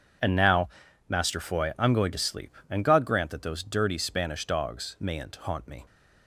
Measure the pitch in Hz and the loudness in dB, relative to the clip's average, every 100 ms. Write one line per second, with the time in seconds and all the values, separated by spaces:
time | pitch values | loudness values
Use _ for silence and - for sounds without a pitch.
0 | _ _ 110 92 98 90 90 - - _ | _ _ 2 6 6 6 2 -8 -20 _
1 | _ 92 85 85 - 87 80 - 123 117 | _ -2 -2 -4 -4 -2 -2 0 2 4
2 | 95 82 - - - - - 98 104 156 | 2 -2 -6 -8 -14 -20 -6 -2 4 4
3 | 113 110 80 80 82 80 98 107 107 85 | 4 0 0 -6 -6 -6 -4 0 0 0
4 | - 90 87 76 - 82 65 60 - - | -4 -4 -4 -6 -4 -2 -2 -8 -12 -6
5 | 98 80 58 - - 80 - 67 - _ | -6 -6 -8 -10 -6 -6 -8 -18 -18 _
6 | _ _ | _ _